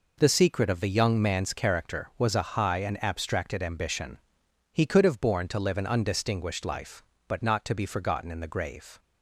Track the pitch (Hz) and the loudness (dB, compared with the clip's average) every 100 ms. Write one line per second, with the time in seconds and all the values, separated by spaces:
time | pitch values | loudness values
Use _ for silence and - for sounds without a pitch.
0 | _ _ 147 - 180 - 104 87 101 101 | _ _ 4 6 4 4 0 2 0 4
1 | 113 113 107 95 95 - 110 85 - 80 | 4 4 2 2 -2 -2 0 0 -2 -10
2 | - _ 120 101 90 - 101 90 101 101 | -10 _ 2 2 -2 0 0 0 -2 -2
3 | 107 98 - 101 - 98 87 82 82 - | -4 -4 -2 -2 -2 -4 -4 -4 -4 -4
4 | 76 58 _ _ _ _ _ - 156 190 | -8 -12 _ _ _ _ _ 0 4 6
5 | 196 123 117 92 90 107 98 92 98 120 | 4 2 0 0 -2 -2 -2 -2 -2 0
6 | 101 92 - 98 85 - 90 71 - - | 0 -2 -4 -4 -4 -6 -6 -8 -10 -20
7 | _ _ _ 92 113 107 - 113 98 104 | _ _ _ -2 0 0 -2 -4 -2 -4
8 | 92 85 85 82 82 95 78 - - - | -2 -2 -4 -8 -6 -4 -6 -8 -18 -20
9 | _ _ | _ _